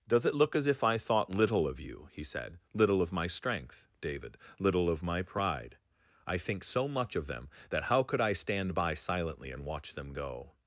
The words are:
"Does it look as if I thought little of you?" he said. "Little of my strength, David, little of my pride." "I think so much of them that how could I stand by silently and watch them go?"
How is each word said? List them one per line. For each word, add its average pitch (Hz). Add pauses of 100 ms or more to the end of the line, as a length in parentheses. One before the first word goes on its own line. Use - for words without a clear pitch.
"Does 120
it 170
look 147
as 143
if 139
I 113
thought 110
little 98
of 64
you?" 65
he 76
said. 71 (160)
"Little 101
of 85
my 87
strength, 87 (120)
David, 67 (200)
little 90
of 80
my 87
pride." 80 (480)
"I 90
think 95
so 131
much 131
of 76
them 65 (220)
that 78
how 131
could 123
I 110
stand 98
by 85
silently 80
and 69
watch 76
them 71
go?" 69 (160)